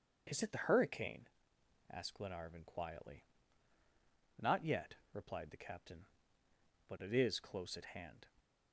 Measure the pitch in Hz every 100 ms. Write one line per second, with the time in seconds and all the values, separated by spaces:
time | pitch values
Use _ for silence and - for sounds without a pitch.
0 | _ _ - 143 220 - - 214 190 -
1 | 107 - - _ _ _ _ _ - -
2 | - - 98 87 82 82 82 - 82 82
3 | - 71 - _ _ _ _ _ _ _
4 | _ _ _ - 113 170 160 107 - -
5 | - 104 - 90 78 - - 90 - 85
6 | 95 - _ _ _ - - _ - 95
7 | 92 120 120 - - 98 87 85 - 92
8 | 82 57 - - _ _ _